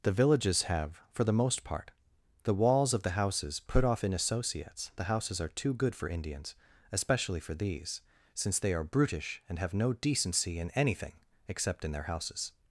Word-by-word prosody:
The 105 - +3
villages 120 - +5
have 80 -1 -3
for 120 - +1
the 110 -2 +3
most 125 +3 +3
part - - -7 0.5
the 105 - +2
walls 125 +4 +5
of - - -2
the - - 0
houses; 95 -6 0
put 130 - +1
off 120 -4 +2
in 100 -2 +1
associates 115 +7 -2
the - - -5
houses 110 -3 -1
are 80 - -3
too 135 - -2
good 125 -2 0
for 75 - -5
Indians, 80 -4 -7 0.4
especially - - +1
for - - -8
these, 95 +3 -4 0.3
since 100 -3 +1
they 95 0 +1
are 80 -2 -1
brutish 135 - 0
and 85 - -7
have 95 -1 -3
no 120 +5 +2
decency 100 -9 +1
in 85 +1 -5
anything 135 - +1 0.3
except - - -2
in 80 - -3
their 75 0 -6
houses. - - -4
100 Hz, 190 wpm, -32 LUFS, 85-125 Hz, 0.5 s, villages